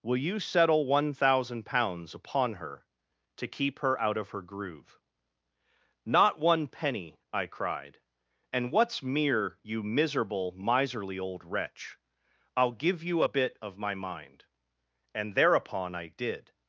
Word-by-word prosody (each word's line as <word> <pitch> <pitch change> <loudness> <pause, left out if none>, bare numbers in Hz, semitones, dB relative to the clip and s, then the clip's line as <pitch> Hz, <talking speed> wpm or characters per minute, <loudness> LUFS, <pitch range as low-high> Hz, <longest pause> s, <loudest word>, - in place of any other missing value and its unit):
"Will 125 +2 +1
you 175 +11 -1
settle 165 -5 +4
one 145 +2 +3
thousand 130 -4 +2
pounds 90 -10 -1
upon - - -1
her, - - -11 0.5
to - - -6
keep 140 -1 -2
her 130 -2 +1
out 105 0 +1
of 105 -2 -5
her - - -6
groove?" 90 -3 -11 1.1
"Not - - +6
one 165 -1 +4
penny!" 105 - -4
I - - -1
cried: - - -6 0.5
"and, 125 -1 -1
what's 235 -1 +3
mere, 130 -6 +1
you 110 0 -5
miserable, 110 - 0
miserly 115 -3 0
old 95 -1 -6
wretch, - - -6 0.6
I'll 125 -1 +4
give 165 - 0
you 170 -1 +1
a - - +6
bit 130 -2 0
of 100 -2 -10
my 105 -1 -2
mind." 90 -5 -10 0.7
And 105 -1 -4
thereupon 90 -1 +3
I 85 -1 -7
did! - - -6
120 Hz, 145 wpm, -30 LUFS, 100-145 Hz, 1.1 s, Not